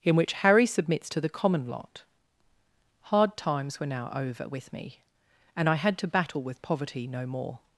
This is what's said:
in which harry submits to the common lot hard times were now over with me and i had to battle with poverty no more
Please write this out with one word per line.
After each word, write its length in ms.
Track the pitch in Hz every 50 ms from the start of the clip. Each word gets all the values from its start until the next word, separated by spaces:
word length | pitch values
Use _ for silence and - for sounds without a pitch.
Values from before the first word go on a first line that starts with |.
| _
in 120 | 175 160
which 180 | 165 165 - -
harry 320 | - - 196 202 226 247
submits 460 | 233 - - 165 156 165 - - -
to 100 | - 160
the 100 | 143 156
common 380 | - - - 196 180 151 127
lot 380 | 120 123 120 - _ _ - - _ _ _ _ _ _ _ _ _ _ _ _ _ _ _ _ _ _ _
hard 340 | _ - 214 208 214 202 -
times 460 | - - 160 147 139 139 143 - -
were 60 | 151
now 220 | 139 135 123 120 - -
over 340 | 135 135 131 120 - 127
with 240 | 123 139 131 - -
me 280 | - - - 131 - _ _ _ _ _ _ _ _ _ _ _ _
and 120 | 165 160 160
i 60 | 160
had 220 | 147 156 214 196 -
to 80 | -
battle 360 | 170 - 185 170 - - 147 127
with 180 | 127 127 _
poverty 440 | - - 170 135 143 - - 131 120
no 220 | 117 123 127 127
more 320 | 127 131 127 127 - 127 - _ _ _